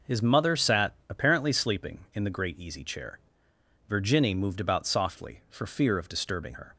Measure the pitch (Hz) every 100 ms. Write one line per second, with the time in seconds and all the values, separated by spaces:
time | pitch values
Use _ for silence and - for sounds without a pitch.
0 | - 120 117 143 160 156 - 104 104 -
1 | - - 143 160 143 123 120 101 80 -
2 | - 104 101 90 92 85 87 78 - -
3 | 62 - _ _ _ _ _ _ _ 101
4 | 98 151 123 95 101 92 85 90 - 107
5 | 92 - - - _ - 107 - 139 95
6 | 82 - - 90 80 - -